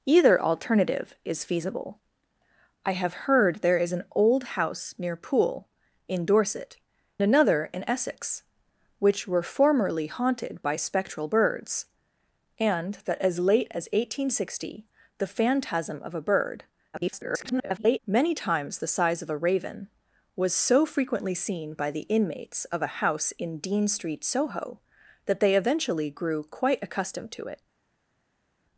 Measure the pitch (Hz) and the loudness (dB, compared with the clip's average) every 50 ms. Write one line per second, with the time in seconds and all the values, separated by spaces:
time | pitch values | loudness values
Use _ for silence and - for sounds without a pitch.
0 | _ 262 294 359 320 240 185 - - 160 165 - - - 226 208 180 - - - | _ 6 6 8 8 8 6 6 4 0 -2 -2 0 2 4 4 4 2 0 -4
1 | - - - _ _ - 165 - - - 180 170 156 185 - - - - - _ | -6 -10 -14 _ _ -4 -4 -4 -2 -2 -4 -4 -2 -4 -6 -6 -8 -10 -14 _
2 | _ _ _ _ _ _ _ _ _ _ _ _ _ _ _ _ _ 196 185 180 | _ _ _ _ _ _ _ _ _ _ _ _ _ _ _ _ _ -4 -2 0
3 | 190 175 - - - - 269 262 214 180 160 - - 175 180 170 175 175 180 175 | -2 -4 -4 -4 0 4 4 6 6 4 2 2 2 2 2 2 2 0 -2 -6
4 | - _ - - 208 226 254 269 262 - - 202 170 160 - - - - - - | -6 _ 2 4 4 6 4 4 0 -4 -2 -2 -2 -2 -2 -8 -10 -10 -8 -6
5 | 175 175 170 170 - - 285 247 190 - 67 65 - _ _ _ _ _ _ _ | -6 -6 -6 -8 -6 0 2 2 2 2 0 -6 -12 _ _ _ _ _ _ _
6 | _ - 190 175 170 160 196 220 202 - - - - _ - _ _ _ _ _ | _ -6 -4 -4 2 2 4 2 2 0 -4 -8 -10 _ -20 _ _ _ _ _
7 | _ _ _ - 202 202 240 294 302 240 170 151 156 - - 185 - - 240 254 | _ _ _ 0 2 4 6 6 6 6 4 2 0 -4 -8 -8 -4 -4 -2 -2
8 | - - - _ - - - - _ _ _ _ _ _ _ _ _ _ _ _ | -2 -6 -6 _ -6 -6 -6 -6 _ _ _ _ _ _ _ _ _ _ _ _
9 | 202 202 202 - - 208 180 175 170 - - - 277 294 302 254 208 175 165 160 | 2 4 4 2 -4 0 0 0 0 -2 2 4 4 6 6 4 2 0 0 -2
10 | 151 160 - - 247 254 254 247 - - 175 170 - 143 151 - - - - 190 | -4 -6 -4 -2 0 0 0 0 -4 -8 -8 -4 -4 -2 -2 -2 -2 0 0 -2
11 | 190 - - - 151 156 220 220 214 156 - - - - - - - _ _ _ | -2 -2 -6 -6 -4 0 2 4 4 2 0 -2 -6 -6 -6 -6 -6 _ _ _
12 | _ _ _ _ _ _ _ _ _ _ _ _ 220 214 185 170 170 185 208 - | _ _ _ _ _ _ _ _ _ _ _ _ 0 0 0 0 -2 -6 -8 -6
13 | _ - 175 - 185 190 175 175 175 190 208 254 - - - 175 160 - - 208 | _ -4 -4 0 0 0 0 2 2 4 4 4 2 -2 -6 -8 -6 -2 -2 -2
14 | 240 240 - - 269 277 262 - 196 - - - - - - 220 214 _ _ _ | -2 -2 -4 -4 -2 -2 0 -2 -2 -4 -4 -8 -8 -8 -10 -14 -18 _ _ _
15 | _ _ _ _ 202 185 - - 220 240 269 277 262 - - 165 160 - 156 - | _ _ _ _ -6 -4 0 0 2 2 2 0 -2 -2 -4 -4 -4 -4 -8 -8
16 | - - 170 165 156 - 208 175 - 52 - - - _ _ _ _ _ - - | -8 -8 -8 -6 0 2 2 2 2 -2 -6 -12 -14 _ _ _ _ _ -8 -4
17 | 175 175 - - - - - - - - 247 262 - - 185 185 220 226 269 - | -4 -4 -4 -6 -6 -6 -6 -6 -4 -4 -4 -4 -2 -4 -6 2 2 2 2 2
18 | _ - 190 233 294 339 320 - - 208 170 151 143 143 - - 165 165 - - | _ 0 0 2 2 2 -2 -2 -2 -2 -2 -2 -2 -6 -6 -4 -2 -2 0 2
19 | 175 165 170 165 165 151 156 147 165 175 190 185 196 - - - 202 - _ _ | 2 0 0 -2 -4 -6 -4 0 0 0 0 0 -2 -6 -10 -10 -14 -16 _ _
20 | _ _ _ _ _ _ _ - 185 185 - - - - 247 277 311 302 - 285 | _ _ _ _ _ _ _ -2 0 2 2 2 4 4 4 4 4 2 0 -2
21 | 262 - 175 175 - 190 185 - - - 190 170 156 151 151 151 147 147 156 156 | -2 0 -2 -4 -2 -2 -2 -2 -2 -2 -2 -4 -6 -8 -6 -4 -4 -4 -4 -6
22 | - _ 214 220 214 170 - - - - - - - - - 165 147 147 - - | -4 _ 2 2 2 2 -2 -8 -10 -6 -6 -6 -4 -2 -2 -2 -2 -4 -2 0
23 | 214 175 156 156 - - - - 175 165 165 151 - 180 202 208 208 208 - - | 0 0 0 0 -2 -4 -4 -4 -6 -6 -6 -6 -4 -2 0 0 2 0 0 -2
24 | - 165 151 - - - - 247 302 277 180 - - - - - _ _ _ _ | -4 -6 -6 -4 -2 -2 0 0 0 -2 -2 -6 -8 -8 -12 -16 _ _ _ _
25 | - - _ _ _ - 196 196 214 196 190 196 180 226 294 330 - - 175 156 | -20 -20 _ _ _ -2 2 4 4 6 6 4 4 4 0 0 0 -2 -2 -2
26 | 151 143 143 - 175 165 156 156 151 _ - - - 262 285 - - - - - | -2 -4 -4 -4 -2 -2 -2 -2 -4 _ -6 -2 0 0 0 0 -4 -6 -4 -4
27 | 180 - - - - 220 - - - - - _ _ _ _ _ _ _ _ _ | -4 -4 -6 -8 -10 -10 -12 -10 -10 -10 -12 _ _ _ _ _ _ _ _ _
28 | _ _ _ _ _ _ _ _ _ _ _ _ _ _ _ | _ _ _ _ _ _ _ _ _ _ _ _ _ _ _